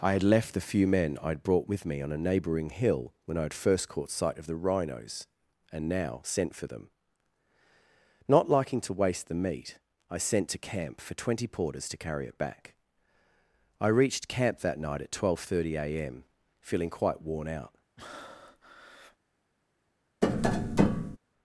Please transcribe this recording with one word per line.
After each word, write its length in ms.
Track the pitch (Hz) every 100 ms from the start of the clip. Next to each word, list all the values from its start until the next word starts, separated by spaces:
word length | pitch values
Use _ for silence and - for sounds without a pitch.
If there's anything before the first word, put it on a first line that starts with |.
I 100 | 92
had 100 | 98
left 320 | 98 110 110
the 60 | 95
few 260 | - 104 95
men 320 | 95 80 69
I 80 | 78
had 140 | 78
brought 240 | 95 90 -
with 180 | 101
me 160 | 87 71
on 100 | 71
a 60 | 76
neighboring 540 | 87 95 85 80 78
hill 420 | 78 117 69 60 _
when 120 | - 82
I 60 |
had 100 | 76
first 340 | - 107 92 -
caught 220 | - 71
sight 300 | - 85 -
of 80 | 78
the 80 |
rhinos, 720 | 82 92 95 82 58 55 - - _ _ _ _
and 160 | 80 78
now 340 | 92 78 62
sent 320 | - - 85
for 100 | -
them. 240 | - 58 50 _ _ _ _ _ _ _ _ _ _ _ _ _ -
Not 220 | 139 -
liking 320 | 143 127 123
to 120 | -
waste 340 | 95 95 90 -
the 80 |
meat, 420 | 85 92 67 - - _ _ _
I 80 | 87
sent 320 | - 107 85
to 80 | -
camp 440 | - 101 78 57
for 120 | -
twenty 320 | - - 117
porters 420 | 120 - 82 67 -
to 80 | -
carry 280 | 85 73
it 140 | 62 -
back. 340 | 73 - - _ _ _ _ _ _ _ _ _ _ _
I 100 | 107
reached 420 | 113 135 - -
camp 300 | 127 123 -
that 180 | 90 71
night 240 | 78 73
at 100 | -
twelve 280 | - 101 85
thirty 360 | - 90 82 78
A. 80 |
M, 400 | 76 78 73 62 - _ _ _
feeling 280 | - 98 85
quite 320 | - 101 -
worn 260 | 78 78 76
out. 280 | 80 58 _ _ - - - - - - _ - - - - - _ _ _ _ _ _ _ _ _ _ _ - - - - - - - - - - _ _